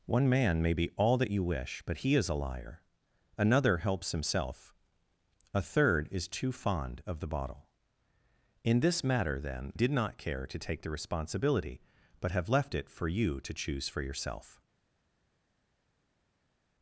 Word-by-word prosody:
One 125 +4 +4
man 125 -11 +4
may 85 0 +3
be 85 +1 0
all 115 +5 +5
that 130 -5 +1
you 100 -2 +1
wish, 85 -8 -3
but - - -3
he 135 +2 +3
is 140 - +3
a - - +1
liar; 65 -4 -6 0.6
another 110 -1 +5
helps 95 +1 -1
himself; 80 -3 -2 0.8
a 100 - +2
third 95 - +3
is 90 -3 -3
too 130 +8 -2
fond 90 - -3
of 85 -4 -6
the - - -6
bottle. 75 -1 -6 1.0
In 115 +1 +5
this 170 0 +3
matter, 125 - +1
then, 70 -1 -7
did 120 +3 +2
not 125 -8 0
care 65 0 -5
to - - -8
take - - -6
the - - -6
responsibility, 80 - -1 0.4
but 90 - -1
have 90 -1 -1
left 140 +1 +2
it - - -3
for 85 - -4
you 85 - 0
to - - -8
choose 70 -1 -3
for - - -4
yourself." 70 0 -7
90 Hz, 160 wpm, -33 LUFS, 75-125 Hz, 1.0 s, all